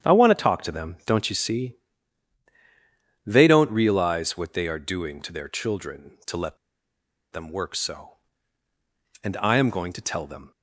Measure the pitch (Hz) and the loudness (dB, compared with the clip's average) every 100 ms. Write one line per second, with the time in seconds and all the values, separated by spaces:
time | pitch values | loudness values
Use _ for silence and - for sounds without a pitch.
0 | - 202 240 202 113 90 - 78 82 82 | 6 6 6 6 2 0 -4 -8 -10 -10
1 | - 110 - 104 - 113 127 - _ _ | 0 0 0 -4 -4 -4 -6 -12 _ _
2 | _ _ _ _ _ _ _ _ _ _ | _ _ _ _ _ _ _ _ _ _
3 | _ _ - 113 160 156 147 107 110 98 | _ _ 2 6 8 6 4 2 2 2
4 | 87 85 82 - 85 - 85 80 73 92 | 0 -2 -4 -6 -6 -4 -6 -6 -6 -6
5 | 80 71 - 82 71 - 117 101 73 71 | -6 -10 -12 -12 -10 -8 -6 -6 -8 -14
6 | 69 _ - 87 82 _ _ _ _ _ | -20 _ -10 -8 -8 _ _ _ _ _
7 | _ _ _ 82 80 92 85 - - 73 | _ _ _ -14 -10 -8 -8 -6 -8 -10
8 | - _ _ _ _ _ _ _ _ _ | -18 _ _ _ _ _ _ _ _ _
9 | _ - 104 95 104 123 131 95 87 - | _ -8 -8 -2 2 2 2 -2 -6 -8
10 | - - 73 67 69 _ | -8 -8 -8 -14 -18 _